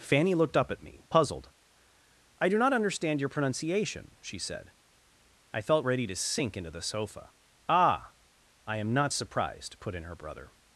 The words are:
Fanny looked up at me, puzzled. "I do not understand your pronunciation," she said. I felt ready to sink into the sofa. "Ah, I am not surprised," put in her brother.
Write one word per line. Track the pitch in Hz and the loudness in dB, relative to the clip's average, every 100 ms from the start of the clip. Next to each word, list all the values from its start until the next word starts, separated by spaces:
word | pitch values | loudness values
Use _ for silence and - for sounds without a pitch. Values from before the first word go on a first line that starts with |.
Fanny | - 143 180 | 4 4 4
looked | 170 160 147 | 4 4 4
up | 127 | 2
at | 98 | -4
me, | 78 - - | -10 -20 2
puzzled. | 165 147 73 - _ _ _ _ _ _ _ _ _ | 4 4 -2 -12 _ _ _ _ _ _ _ _ _
"I | 180 | 2
do | 214 | 4
not | 254 | 4
understand | 247 208 - 165 151 | 4 0 0 -2 0
your | 139 | 0
pronunciation," | - 135 123 156 190 196 - - - | 0 0 -2 -2 -2 -2 -6 -14 -16
she | - 92 | -12 -10
said. | - 85 - _ _ _ _ _ _ _ _ | -8 -10 -12 _ _ _ _ _ _ _ _
I | 113 | -6
felt | - 156 | 2 2
ready | 127 127 113 | 4 0 -2
to | 92 | -4
sink | - - 120 98 | -4 -2 -2 -4
into | 82 | -10
the | 80 | -8
sofa. | - 107 107 - - _ _ _ - | -6 -6 -6 -10 -18 _ _ _ 0
"Ah, | 170 170 98 - _ _ _ _ _ - | 4 4 2 -6 _ _ _ _ _ -6
I | 110 | -4
am | 107 | 0
not | 127 143 | 2 2
surprised," | - 110 131 82 50 - - | -2 -4 -2 -2 -4 -16 -10
put | 113 | -8
in | 90 | -8
her | 82 | -10
brother. | 80 76 64 - _ _ | -12 -12 -12 -16 _ _